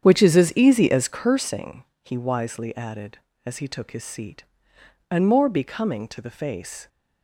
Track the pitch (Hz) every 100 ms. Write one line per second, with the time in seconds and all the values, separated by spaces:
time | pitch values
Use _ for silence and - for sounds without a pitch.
0 | 190 180 190 170 170 - 262 233 190 -
1 | - - 233 262 - 101 - 123 _ _
2 | _ 123 123 123 117 - 117 113 117 107
3 | 104 - _ _ - - 139 - 110 120
4 | - - 107 - _ _ _ _ - _
5 | _ 175 196 247 285 170 - - 220 113
6 | 110 - 117 - 147 95 - - - _
7 | _ _